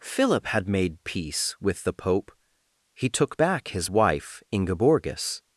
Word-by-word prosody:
Philip 265 0 +1
had 110 -4 0
made 90 -4 -1
peace 80 -6 -2
with - - -2
the - - -1
pope: - - -1 0.6
he 130 - -1
took 145 +2 0
back 160 -1 +2
his 90 -2 -3
wife 105 -8 +2
Ingeborgis. 95 -4 +1
100 Hz, 140 wpm, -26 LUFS, 90-130 Hz, 0.6 s, back